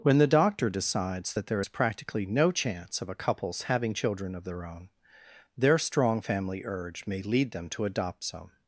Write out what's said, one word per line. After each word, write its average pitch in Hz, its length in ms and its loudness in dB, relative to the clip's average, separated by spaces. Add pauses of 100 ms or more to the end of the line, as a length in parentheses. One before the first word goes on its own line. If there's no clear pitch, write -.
When 139 140 8
the 147 80 8
doctor 151 460 4
decides 92 640 -4
that 101 140 -2
there 104 140 0
is 98 100 0
practically 110 580 -2
no 139 260 4
chance 90 480 -4
of 92 80 -6
a 95 60 -8
couple's - 480 -2
having 117 320 0
children 98 400 -2
of 90 100 -10
their 87 220 -8
own, 85 240 -14 (680)
their 139 220 6
strong 113 420 2
family 95 460 -2
urge 87 420 -8
may 95 160 -4
lead 120 300 0
them 85 180 -8
to - 140 -4
adopt 95 400 -4
some. 85 300 -12 (140)